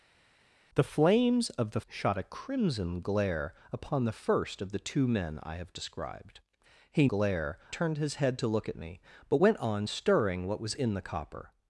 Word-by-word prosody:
The - - +5
flames 235 +9 +5
of 120 - -3
the 115 - -2
shot 100 - -1
a 95 - -3
crimson 125 - -2
glare 95 -6 -1 0.2
upon 135 -4 -2
the 110 - 0
first 100 - -1
of 100 +1 -8
the 100 - -2
two 130 +8 0
men 90 -10 -1
I 80 +1 -9
have 90 0 -11
described; - - -9 0.5
he 145 -4 +5
glare 100 -7 +1
turned 160 -3 -2
his 150 -2 -1
head 130 -3 +1
to 130 - 0
look 110 -1 0
at - - -5
me, 80 +3 -12 0.3
but - - +5
went 205 +8 +7
on 105 -2 -2
stirring 100 - +2
what 105 +2 -3
was 110 -1 -2
in 125 -7 -1
the 95 - -3
copper. - - -9
110 Hz, 185 wpm, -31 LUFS, 95-145 Hz, 0.5 s, went